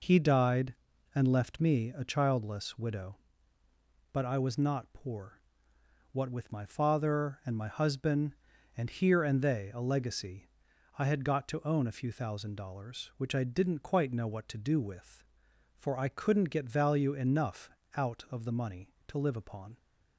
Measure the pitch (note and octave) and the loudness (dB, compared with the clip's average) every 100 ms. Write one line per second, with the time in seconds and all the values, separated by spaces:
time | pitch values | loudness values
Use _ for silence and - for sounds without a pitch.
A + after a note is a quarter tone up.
0 | - F3+ D3 C3+ B2 B2 B2+ - _ _ | 6 6 6 6 4 2 -2 -8 _ _
1 | _ C#3+ C3 B2+ A#2+ - E3 C3+ A2+ C3+ | _ 2 4 4 2 0 2 2 0 -6
2 | B2 D3 C#3 C3 G#2+ G#2 - - A#2 G#2 | -4 0 2 2 -2 -8 -8 -6 -6 -6
3 | F#2 F#2+ _ _ _ _ _ _ _ _ | -10 -14 _ _ _ _ _ _ _ _
4 | _ C#3 B2+ C3+ C3 A#2+ C#3+ C#3 - - | _ -4 0 0 0 2 2 0 -6 -12
5 | C3+ G#2+ F#2+ - _ _ _ _ _ _ | -8 -8 -10 -20 _ _ _ _ _ _
6 | _ C3 C3 B2 - G#2 G#2 - D3+ D3+ | _ -4 -4 -6 -8 -10 -8 0 2 4
7 | D3+ D3 D3 C#3 - A2+ G#2+ - D#3 C3+ | 2 0 -2 -4 -4 -4 -4 0 0 2
8 | D#3 D3 D3 - _ _ _ - A#2+ - | 0 2 0 -4 _ _ _ -6 -6 2
9 | F#3 F3 D3+ C3+ C#3 A#2 G2 A#2 B2 C#3 | 4 4 4 2 2 0 -4 -6 0 0
10 | B2 - G2 F#2+ - _ _ _ _ - | -2 -6 -8 -12 -18 _ _ _ _ -4
11 | C#3 D3 C3+ C#3 - D#3 D3 D#3+ A#2+ - | 0 0 0 0 -2 -6 0 0 0 -2
12 | B2 - A2+ G#2 G#2 G2+ F#2+ F#2+ G#2 - | -8 -6 -6 -6 -8 -8 -10 -12 -14 -14
13 | - _ C3 C3+ B2+ A#2+ F#3 D#3 - F#3 | -16 _ -2 0 0 2 0 0 2 2
14 | C#3 A#2+ A2+ G#2+ - A2 A2+ D#3 G#2 F2+ | 2 0 -2 -6 -8 -8 0 0 0 -8
15 | - - _ _ _ _ _ _ - C3 | -16 -20 _ _ _ _ _ _ -4 -2
16 | C3+ - - G#3 E3+ D#3 B2+ C#3+ D3 D3 | -2 0 2 2 2 -2 -2 2 4 4
17 | C#3 C#3+ B2+ D3 B2 - - _ _ - | 2 0 2 2 0 -6 -20 _ _ -4
18 | C3 A#2 - B2 A2+ A#2 A2+ F#2 F#2+ _ | -4 -4 -10 -8 -4 -4 -4 -8 -16 _
19 | - C#3+ C#3+ A#2 - G2+ F#2+ A#2 _ _ | -8 -2 -2 -4 -10 -14 -14 -20 _ _
20 | _ | _